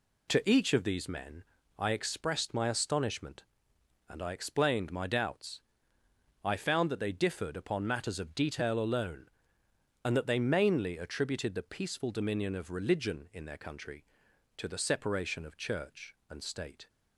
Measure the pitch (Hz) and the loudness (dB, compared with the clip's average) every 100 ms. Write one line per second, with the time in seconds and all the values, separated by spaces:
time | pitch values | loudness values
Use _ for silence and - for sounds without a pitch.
0 | _ _ - 151 - 254 - 131 98 92 | _ _ 2 4 8 6 6 4 4 0
1 | - 82 67 80 - _ _ - 104 110 | -2 -6 -8 -14 -18 _ _ -2 0 2
2 | - - 160 156 - 117 117 113 - 151 | -2 -2 -2 -2 -2 0 2 0 0 2
3 | 123 - 71 65 _ _ _ _ _ _ | 0 -2 -10 -14 _ _ _ _ _ _
4 | _ 80 90 92 - - 147 117 87 87 | _ -6 -4 -4 -2 2 4 2 -2 -4
5 | 92 120 107 - - - _ _ _ _ | 0 2 0 -4 -14 -14 _ _ _ _
6 | _ _ _ _ 98 101 - 160 170 123 | _ _ _ _ -2 0 2 2 2 2
7 | 104 92 175 - 85 82 - 101 101 120 | -2 2 0 2 -4 -4 -4 -2 0 0
8 | 117 92 82 - 143 - 117 113 110 123 | -2 -4 -6 0 0 2 0 2 2 0
9 | 98 69 65 _ _ _ _ _ _ _ | -2 -6 -16 _ _ _ _ _ _ _
10 | 123 123 127 120 120 170 208 160 92 82 | 2 2 4 2 4 6 6 4 2 -2
11 | 87 - 135 131 120 95 - - - - | -6 -2 0 0 0 -2 -6 -6 -6 -4
12 | 127 110 104 104 101 95 82 90 101 175 | -2 0 0 0 0 -2 -4 -4 2 2
13 | 117 78 73 90 76 71 - 71 - 73 | 2 -4 -10 -12 -10 -10 -10 -10 -12 -14
14 | _ _ _ _ _ - 87 92 - 135 | _ _ _ _ _ -10 -8 -4 -2 0
15 | 104 101 87 - 78 - - 95 69 - | 0 -2 -2 -6 -8 -10 -4 -4 -6 -14
16 | - _ _ 76 - - 78 - - _ | -20 _ _ -12 -10 -8 -10 -12 -20 _
17 | _ | _